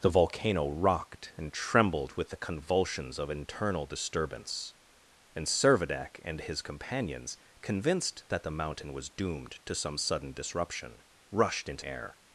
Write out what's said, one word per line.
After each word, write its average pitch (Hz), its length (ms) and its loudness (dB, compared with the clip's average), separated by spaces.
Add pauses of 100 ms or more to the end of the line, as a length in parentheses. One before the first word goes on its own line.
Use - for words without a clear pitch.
The 98 80 8
volcano 87 580 4
rocked 82 680 2
and 78 160 -6
trembled 82 600 4
with - 160 -2
the - 140 -8
convulsions 78 760 0
of 73 100 -2
internal 76 560 -2
disturbance, - 880 -4 (600)
and 80 100 -4
Servadac 80 800 2
and 78 180 -6
his - 220 -6
companions, 73 760 -6 (240)
convinced 127 680 0
that 90 120 0
the - 100 -4
mountain 76 420 -4
was 67 160 -6
doomed 80 560 -4
to - 100 -4
some 73 240 -2
sudden 71 340 -2
disruption, - 680 -4 (280)
rushed 101 380 2
into 69 160 -8
air. 65 360 -8 (180)